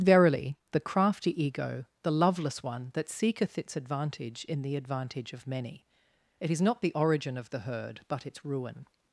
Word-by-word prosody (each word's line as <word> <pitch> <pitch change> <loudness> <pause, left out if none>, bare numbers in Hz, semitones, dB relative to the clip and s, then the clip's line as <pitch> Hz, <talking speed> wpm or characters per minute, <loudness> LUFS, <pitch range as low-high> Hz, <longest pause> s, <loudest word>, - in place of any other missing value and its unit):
Verily, 170 -7 +8
the 155 - +4
crafty 190 -1 +2
ego, 135 -2 -2 0.2
the 165 - +2
loveless 155 -4 +3
one, 125 0 -6
that 155 +1 -2
seeketh 220 -2 +1
its - - -7
advantage 140 -4 -4
in 155 -4 -3
the 140 +1 -2
advantage 130 -3 -5
of 130 0 -13
many 130 -3 -7 0.6
it 165 - -1
is 165 +1 +1
not 235 +5 +4
the 175 -4 +1
origin 150 -4 +2
of 120 -3 -9
the 135 - -5
herd, 115 -3 -7
but 145 -2 -4
its 140 - -12
ruin. 135 -5 -5
140 Hz, 180 wpm, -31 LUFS, 130-165 Hz, 0.6 s, Verily